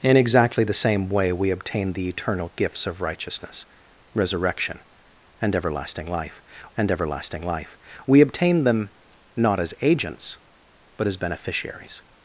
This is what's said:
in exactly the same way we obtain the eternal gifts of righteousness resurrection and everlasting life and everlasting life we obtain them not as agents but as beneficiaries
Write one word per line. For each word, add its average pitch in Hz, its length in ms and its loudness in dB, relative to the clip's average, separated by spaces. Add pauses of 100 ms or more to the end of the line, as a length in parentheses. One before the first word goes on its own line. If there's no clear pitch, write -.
in 131 160 6
exactly 120 460 4
the 104 100 0
same 98 360 0
way 98 220 2
we 95 200 0
obtain 95 420 -4
the 92 140 -4
eternal 90 480 -4
gifts - 320 -2
of 90 140 -6
righteousness - 640 -8 (480)
resurrection 92 680 -2 (640)
and 104 140 0
everlasting 80 540 -4
life 85 320 -6 (360)
and 101 140 0
everlasting 82 540 -4
life 82 320 -8 (300)
we 139 140 10
obtain 170 420 4
them 113 260 2 (460)
not 110 240 2
as 85 220 -2
agents 131 560 -2 (600)
but 107 100 0
as 95 100 -2
beneficiaries - 840 -8 (240)